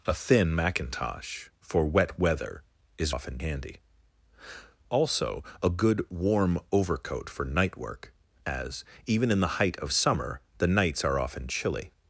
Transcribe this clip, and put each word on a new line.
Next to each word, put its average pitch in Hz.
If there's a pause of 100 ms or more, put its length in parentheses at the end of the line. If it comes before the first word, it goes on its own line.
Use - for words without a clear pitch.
A 85
thin 90
macintosh, 76 (100)
for 82
wet 82
weather, 80 (340)
is 78
often -
handy; 69 (1120)
also 131 (180)
a 92
good 104
warm 90 (140)
overcoat 87
for -
night 85
work, - (340)
as, 65 (220)
even 113
in 98
the 92
height 95
of -
summer, 64 (160)
the 87
nights 90
are 69
often 64
chilly. - (180)